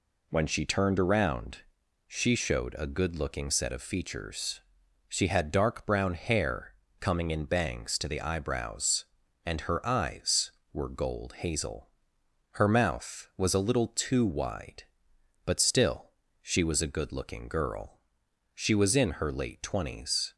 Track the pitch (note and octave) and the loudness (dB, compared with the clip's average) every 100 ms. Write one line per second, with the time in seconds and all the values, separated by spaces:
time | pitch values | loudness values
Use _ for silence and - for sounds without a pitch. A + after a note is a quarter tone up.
0 | _ _ _ D#2+ D#2 - D2 - G2 F#2+ | _ _ _ 0 2 0 0 2 4 4
1 | F2+ G#2+ F#2 B1 A1 - - _ _ _ | 4 4 4 0 -6 -14 -18 _ _ _
2 | _ - A#2+ A#2+ - C#2 A#1+ - D2+ C#2 | _ 0 2 2 2 0 0 -6 -4 0
3 | F2+ E2+ C#2+ - C#2 - C2 B1 - F#2 | 0 0 -4 -4 -2 -2 -2 -6 -4 -4
4 | - - G1+ - - - _ _ _ _ | -4 -8 -8 -8 -8 -10 _ _ _ _
5 | _ - F#2 F#2 D#2 G2 A2 - - G2+ | _ 0 2 2 2 2 2 0 0 2
6 | F#2+ F2 - A2 D2 G#1+ - - _ _ | 2 -2 2 2 2 -2 -10 -20 _ _
7 | - F2 E2 D#2 D2+ F2+ D2+ A#1 A1+ - | 0 0 0 -2 0 0 0 -6 -6 -4
8 | D2 C#2+ D2+ E2 C#2 B1+ A1+ G#1 - - | -2 -4 -2 -4 -2 -4 -4 -4 -2 -2
9 | - _ _ _ E2+ D#2+ - E2 - B2 | -4 _ _ _ -4 -4 -2 -2 0 0
10 | C#2+ - - - - _ _ D#2+ C2 C2+ | -2 -4 0 0 0 _ _ -6 -6 -2
11 | C2 A#1+ B1 - F2 D2 B1 G#1+ - _ | -4 -4 -10 -6 -4 -2 -6 -10 -16 _
12 | _ _ _ _ _ - G#2 A#2 G#2 B1 | _ _ _ _ _ 2 4 6 4 0
13 | - - - - F#2 F#2+ G2 B2 A2+ - | -8 -14 -16 0 4 4 4 2 2 -2
14 | - B2+ A2 C#2+ B1 G#1 - - - _ | 2 2 4 2 -2 -4 -12 -18 -20 _
15 | _ _ _ _ - F2 - C3 G2 A1+ | _ _ _ _ -2 2 4 4 4 2
16 | - _ _ _ - - D#2+ D2 D#2+ - | -12 _ _ _ -2 2 2 2 0 -2
17 | D2 C2 - A1+ A#1+ D#2+ C2+ G1+ G1+ _ | -4 -6 -8 -12 -6 -2 -2 -4 -10 _
18 | _ _ _ _ _ - - G#2+ G2+ C3 | _ _ _ _ _ -8 0 4 4 4
19 | A2 - D#2 C2+ B1 - - G2+ D2 A#1 | 2 0 -4 -2 -6 -8 -4 -4 -4 -8
20 | - - - | -4 -4 -2